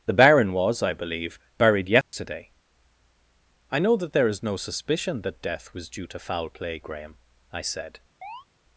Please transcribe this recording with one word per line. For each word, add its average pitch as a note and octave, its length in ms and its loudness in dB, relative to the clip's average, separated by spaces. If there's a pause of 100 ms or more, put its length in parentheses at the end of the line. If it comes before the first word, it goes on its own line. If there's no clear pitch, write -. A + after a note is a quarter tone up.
The G#2 60 0
Baron B2 400 8
was, F#2 280 0
I F#2 120 0
believe, E2 460 -6 (180)
buried G2+ 320 4
yesterday." - 640 -2 (1160)
"I C3+ 100 -2
know A3 180 2
that F3+ 160 -8
there B2+ 160 4
is G2+ 140 -4
no G#2 120 -2
suspicion D3 680 -6
that F#2 180 -8
death - 320 -8
was F2 160 -12
due F2+ 180 -10
to F2+ 120 -14
foul E2+ 300 -6
play, E2 300 -10
Graham," D#2 380 -14 (340)
I E2+ 120 -10
said. D#2+ 360 -10 (760)